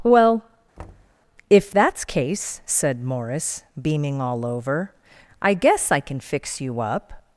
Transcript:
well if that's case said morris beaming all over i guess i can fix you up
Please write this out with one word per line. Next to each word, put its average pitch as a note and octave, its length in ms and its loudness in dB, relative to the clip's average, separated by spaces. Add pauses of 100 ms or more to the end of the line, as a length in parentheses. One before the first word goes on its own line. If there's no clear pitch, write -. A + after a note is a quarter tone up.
well A3+ 400 6 (1080)
if G3 220 6
that's A#3 340 2
case - 640 -4
said B2+ 360 -2
morris B2+ 600 -6 (180)
beaming C#3+ 400 -2
all B2 240 -4
over C3 480 -4 (480)
i G3+ 140 2
guess D4 360 2
i C#3+ 100 2
can C3+ 200 -8
fix - 400 -8
you B2 200 -4
up A#2 320 -4 (240)